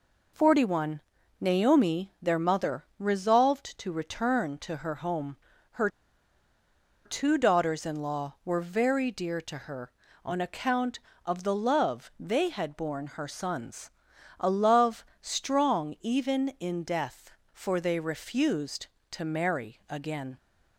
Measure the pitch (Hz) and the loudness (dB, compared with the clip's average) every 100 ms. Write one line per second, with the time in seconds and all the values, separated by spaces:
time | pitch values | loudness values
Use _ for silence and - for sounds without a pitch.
0 | _ _ _ - 311 302 226 170 151 151 | _ _ _ 4 6 6 4 0 -2 -6
1 | _ _ _ _ 190 180 226 311 185 165 | _ _ _ _ 0 4 6 6 6 0
2 | 190 _ 175 165 170 190 165 131 _ _ | -6 _ -2 2 2 2 0 -4 _ _
3 | 202 202 196 226 262 277 - - 190 160 | -2 0 4 6 6 2 -6 -10 -6 -6
4 | 156 - 233 254 160 143 - 151 160 143 | -6 -4 0 0 -2 -6 -8 -6 -6 -4
5 | 175 165 143 135 _ _ _ - 208 _ | -4 -4 -6 -10 _ _ _ -2 -2 _
6 | _ _ _ _ _ _ _ _ _ _ | _ _ _ _ _ _ _ _ _ _
7 | _ - 285 302 240 175 165 160 - 151 | _ -2 2 4 6 4 2 -2 -4 -6
8 | 147 147 143 - - 175 175 202 247 269 | -4 -4 -6 -10 -2 -2 0 0 2 2
9 | 254 202 175 170 - 143 - 135 123 _ | -2 -4 -4 -4 -6 -12 -10 -10 -12 _
10 | _ - - 180 180 - 262 247 247 - | _ -14 -6 -4 -4 -2 0 0 -2 -6
11 | _ _ - 180 190 202 226 294 180 120 | _ _ -6 -2 -2 0 2 2 2 -2
12 | - - 165 240 359 214 160 147 160 139 | -10 -16 -2 0 0 -2 -6 -4 -6 -4
13 | 147 - 143 - 185 156 113 - - _ | -8 -8 -10 -6 -6 -4 -8 -14 -18 _
14 | _ - - - 190 196 214 233 240 220 | _ -20 -20 -2 0 2 6 6 6 0
15 | - _ - - - 277 285 196 151 - | -20 _ -8 -8 0 2 4 2 -2 -6
16 | 220 254 269 269 269 - 180 175 165 170 | -2 0 0 0 -2 -2 -4 -4 -2 -2
17 | 131 - - - _ - - 185 175 170 | -2 -8 -20 -20 _ -8 -2 0 0 0
18 | 160 151 - 240 302 165 147 - - _ | -2 -6 -4 0 2 2 -4 -10 -12 _
19 | _ - 160 156 175 156 110 - _ 147 | _ -6 -4 0 0 -2 -6 -16 _ -10
20 | 147 151 131 131 _ _ _ | -6 -6 -8 -12 _ _ _